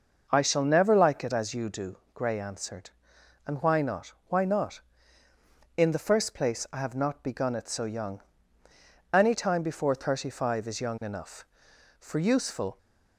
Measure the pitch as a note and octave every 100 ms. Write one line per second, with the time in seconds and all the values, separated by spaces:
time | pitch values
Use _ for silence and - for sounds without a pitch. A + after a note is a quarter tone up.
0 | _ _ _ C#3 C#3 D3 C#3 D#3 G3 G#3
1 | E3 C#3 B2 A#2+ G#2+ A#2+ A2+ G#2+ F#2+ -
2 | _ - A#2+ A2 G2+ F#2+ - F#2 - _
3 | _ _ - _ - C#3+ D#3+ D#3+ C#3 F2+
4 | - _ _ F3+ F#3+ G#3 A2+ - _ _
5 | _ _ _ _ _ _ _ - E3 D#3
6 | - G#3+ - - C3 A2+ - C3+ C3+ B2+
7 | C#3+ C#3+ C3+ A#2 C3 A#2 - - A2 A2+
8 | G#2 G2 _ _ _ _ _ _ - _
9 | _ F3+ A3 A3+ G3+ F3 D#3+ - D3 C3
10 | - C3+ C#3+ - B2+ A2+ A2+ G#2+ A#2+ A2+
11 | G#2+ G2+ D#2+ - - _ _ _ _ _
12 | - D3+ F3+ B3+ - - G2 - _ _
13 | _